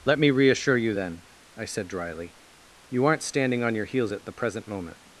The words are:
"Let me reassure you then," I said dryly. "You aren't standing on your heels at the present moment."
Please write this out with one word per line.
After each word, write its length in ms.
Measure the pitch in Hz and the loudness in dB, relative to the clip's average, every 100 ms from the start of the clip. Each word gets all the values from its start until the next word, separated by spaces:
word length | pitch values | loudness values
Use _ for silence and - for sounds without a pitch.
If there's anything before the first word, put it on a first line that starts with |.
"Let 160 | 131 147 | 2 4
me 120 | 147 | 4
reassure 460 | 131 135 120 - 123 | 6 6 6 2 2
you 160 | 113 | 2
then," 320 | 98 92 85 - - - - | -2 -4 -8 -16 -20 -20 -12
I 80 | |
said 220 | 107 - 92 | -8 -6 -6
dryly. 480 | 95 85 80 85 - - - - - - | -6 -8 -8 -12 -16 -20 -20 -20 -20 -6
"You 160 | 123 | 0
aren't 180 | 143 156 | 2 2
standing 400 | - 147 131 123 | -2 -2 0 0
on 120 | 120 | 0
your 100 | 110 | -2
heels 280 | 101 131 110 | -2 -2 -2
at 160 | 101 - | -6 -10
the 60 | |
present 360 | - 117 101 104 | -6 -6 -6 -10
moment." 300 | 98 85 - - - | -10 -10 -14 -20 -20